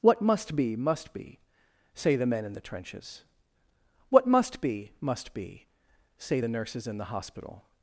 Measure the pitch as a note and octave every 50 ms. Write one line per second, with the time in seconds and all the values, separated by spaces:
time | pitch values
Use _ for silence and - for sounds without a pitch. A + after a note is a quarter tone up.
0 | - A3 A3 - G3+ A3 A3 - - - D#3 D3 C3 A#2 A2 A2+ C3 D3+ D#3+ -
1 | - - _ - - - - _ _ _ _ _ _ _ _ _ _ _ _ -
2 | - E3+ C#3+ B2 B2+ B2 A#2+ A2 G#2+ G2+ G2+ - - - - F#2 F#2 - - G2
3 | - - - - _ _ _ _ _ _ _ _ _ _ _ _ _ _ _ _
4 | _ _ C4 C4 - B3 B3+ B3+ B3 - - - - C3+ A2 G#2 G2+ G2+ - _
5 | - C#3 A#2+ - - - - A2 F#2+ F2+ F#2 F#2+ _ _ _ _ _ _ _ _
6 | _ _ _ _ - - D3 C3 A#2+ A2+ A#2 A2+ A2 - - B2 - A#2 G#2 G#2
7 | G2+ F2+ A#2 G2 - - _ - - - - G2 _ _ _ _